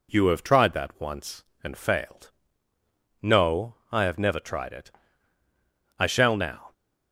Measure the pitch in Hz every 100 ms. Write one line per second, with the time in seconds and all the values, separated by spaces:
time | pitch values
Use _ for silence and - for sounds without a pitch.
0 | _ 104 95 82 - 135 110 78 71 -
1 | 78 71 - - _ _ 73 69 - 87
2 | - - - _ _ _ _ _ _ _
3 | _ _ 104 107 82 82 117 - _ 113
4 | 95 85 101 80 - 76 64 64 - _
5 | _ _ _ _ _ _ _ _ _ _
6 | 92 - 123 104 82 60 - _ _ _
7 | _